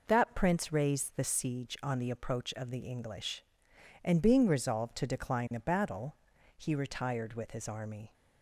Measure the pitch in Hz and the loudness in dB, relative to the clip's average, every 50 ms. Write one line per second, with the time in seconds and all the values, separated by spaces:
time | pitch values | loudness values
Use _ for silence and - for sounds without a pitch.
0 | _ - 220 233 240 - - - - 180 170 165 - - 156 151 147 143 143 139 | _ 4 4 4 4 2 2 2 4 4 4 2 0 -2 0 2 4 4 2 0
1 | - - _ - 135 - - - - 131 123 123 123 - - - - 139 135 127 | -2 -4 _ -4 -2 -2 -2 -2 -2 -2 -4 -4 -6 -8 -10 -6 -2 -2 0 0
2 | 123 123 123 - - - 131 123 - - - - 131 120 127 123 - - 127 123 | 0 -2 -4 -4 -2 -2 -2 -2 -2 -6 -8 -8 -8 -6 -6 -8 -6 -6 -8 -8
3 | 113 113 104 120 - - - - _ _ _ _ _ _ _ - - - - - | -8 -8 -10 -8 -8 -8 -8 -8 _ _ _ _ _ _ _ -20 -20 -20 -20 -6
4 | - 175 175 165 151 220 254 269 254 202 156 127 - 131 113 110 117 120 - - | 0 2 2 6 6 8 8 8 8 6 4 2 2 0 0 -2 -2 -4 -4 -4
5 | 156 127 139 - - - 131 120 120 117 120 117 - - 175 196 208 - - - | -2 -2 -2 -4 -2 -2 0 0 0 -2 -6 -4 -2 0 0 0 0 -2 -4 -8
6 | 117 151 - _ _ _ _ _ _ - _ - - - 151 139 139 - - - | -8 -8 -10 _ _ _ _ _ _ -20 _ -8 -4 -2 -2 -2 -2 -4 -4 -4
7 | 127 127 123 117 113 110 117 117 110 - - 113 - 117 107 110 107 107 107 104 | -2 -2 -2 -2 -4 -6 -6 -8 -8 -6 -8 -8 -6 -6 -6 -6 -6 -8 -8 -10
8 | 113 - _ _ _ _ _ _ | -12 -16 _ _ _ _ _ _